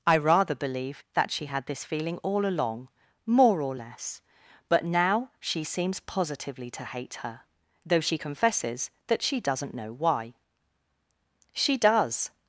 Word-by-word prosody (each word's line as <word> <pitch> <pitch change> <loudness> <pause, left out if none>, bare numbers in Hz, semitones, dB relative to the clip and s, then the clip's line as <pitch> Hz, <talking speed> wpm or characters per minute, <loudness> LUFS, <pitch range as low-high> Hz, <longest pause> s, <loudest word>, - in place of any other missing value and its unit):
I 165 -1 +7
rather 160 +1 +4
believe 130 +1 -5
that - - +2
she 150 - -2
had 140 -2 -5
this 145 - -6
feeling 160 +2 -4
all 200 +1 0
along, 130 - -2 0.4
more 230 - +6
or 135 -1 -3
less, 120 -2 -9 0.5
but 170 -1 +4
now 185 +9 +2
she 160 - -2
seems 180 +4 -2
positively 140 -8 -5
to - - -9
hate 125 0 -8
her 120 +1 -9 0.5
though 170 -2 +5
she 160 +1 +1
confesses 145 - 0 0.2
that 230 - +2
she 270 -2 +1
doesn't 140 - -3
know 110 -2 -8
why 125 -5 0 1.2
she 280 -2 +3
does! 215 - +4
155 Hz, 150 wpm, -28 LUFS, 130-190 Hz, 1.2 s, I